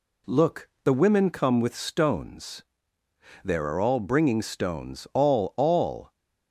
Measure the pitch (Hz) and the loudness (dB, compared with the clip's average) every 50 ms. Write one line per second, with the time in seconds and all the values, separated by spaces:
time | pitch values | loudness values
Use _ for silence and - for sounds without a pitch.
0 | _ _ _ _ _ - 127 139 165 151 - - - _ _ _ _ - 135 123 | _ _ _ _ _ 0 2 2 2 2 0 -8 -18 _ _ _ _ 0 4 4
1 | 170 208 214 202 196 185 - - 151 131 123 120 117 120 - - - - - - | 4 4 4 4 2 2 0 0 0 2 2 2 2 0 -4 -6 -10 -6 -2 0
2 | 156 151 113 76 64 57 - - - - - - _ _ _ _ _ _ _ _ | 0 0 0 -4 -6 -12 -16 -16 -16 -16 -16 -18 _ _ _ _ _ _ _ _
3 | _ _ _ _ _ - - - - 95 85 82 73 73 76 90 101 120 131 127 | _ _ _ _ _ -20 -20 -10 -4 -4 -2 -2 -2 -2 -2 0 0 0 0 -2
4 | 101 85 123 151 160 139 110 110 107 - - _ 104 90 85 73 64 65 65 - | -2 -2 0 2 2 2 0 0 -4 -6 -6 _ -4 -4 -4 -6 -10 -12 -14 -14
5 | - - _ 131 143 147 139 113 95 - _ - 139 156 175 170 120 80 62 55 | -16 -6 _ 0 2 2 2 0 -2 -4 _ -2 0 0 2 0 0 -2 -6 -10
6 | 50 _ _ _ _ _ _ _ _ _ | -14 _ _ _ _ _ _ _ _ _